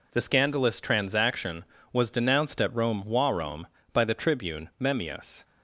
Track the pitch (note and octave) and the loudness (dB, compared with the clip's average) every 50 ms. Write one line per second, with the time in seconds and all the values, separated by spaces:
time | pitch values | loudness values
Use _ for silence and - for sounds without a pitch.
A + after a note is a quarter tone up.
0 | _ _ _ B2 - - - C3 C3+ D3 C#3+ C#3+ C3 A#2 G#2+ - - - A2+ G#2+ | _ _ _ -2 0 4 4 4 4 4 2 2 2 2 2 0 -2 0 0 2
1 | G2+ F#2+ G2+ G#2+ A2 B2 - - - F#2+ E2 E2 - _ _ - - _ - B2 | 2 0 0 2 2 2 0 -2 -6 -6 -6 -8 -12 _ _ -20 -20 _ 0 0
2 | A#2+ A2 - B2 A#2 B2 C3+ C#3+ D3+ C#3+ - - G#2+ G2 B2+ A#2 A2+ A#2 A2 G2+ | 0 2 0 0 2 4 2 2 2 0 0 0 0 0 0 0 0 0 0 -2
3 | G2+ G#2+ A2 B2 C#3+ C#3 G#2+ F2 D#2+ D2 D2 D#2+ F2 - _ _ _ _ _ B2+ | -4 -2 0 0 2 2 0 -2 -2 -4 -6 -8 -12 -14 _ _ _ _ _ 0
4 | A#2 G#2+ A2 - - E3 D3+ B2+ G#2 E2+ D#2 D#2 D#2+ E2 _ _ B2+ C3+ C#3 A#2+ | 2 2 0 0 0 0 0 0 -2 -6 -6 -6 -10 -12 _ _ -2 -2 0 -2
5 | F2 D#2 C#2 - - - - - - _ _ _ | -4 -6 -8 -10 -12 -14 -18 -18 -20 _ _ _